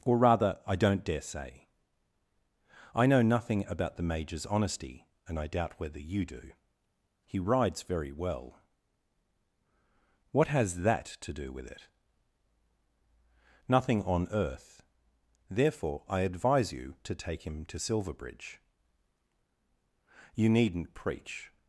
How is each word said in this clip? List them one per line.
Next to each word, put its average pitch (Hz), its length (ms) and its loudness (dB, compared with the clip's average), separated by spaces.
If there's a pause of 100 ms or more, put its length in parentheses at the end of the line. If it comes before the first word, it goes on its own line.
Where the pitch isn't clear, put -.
Or 120 140 4
rather, 117 480 6
I 98 100 0
don't 98 280 4
dare 78 180 -4
say. 65 460 -14 (1300)
I 117 120 4
know 135 160 8
nothing 113 460 2
about 85 300 -4
the 87 60 -4
Major's 80 420 -4
honesty, 92 640 -2 (200)
and 80 120 -4
I 78 80 -4
doubt 85 320 -4
whether 73 200 -8
you 87 260 -2
do. - 260 -16 (760)
He - 140 -6
rides 104 440 0
very 78 280 -4
well." 71 480 -8 (1700)
"What 143 160 4
has 101 340 0
that 101 240 2 (160)
to - 120 -10
do 67 200 -8
with 64 140 -12
it?" - 200 -18 (1800)
"Nothing 123 340 2
on 90 280 0
earth. 85 540 -4 (680)
Therefore 95 600 -2
I 95 120 0
advise 98 520 0
you 65 320 -12
to 95 100 -6
take 82 280 -8
him 78 240 -10
to 87 120 -14
Silverbridge." 92 840 -8 (1700)
"You 110 140 4
needn't 104 460 2
preach." - 560 -8 (180)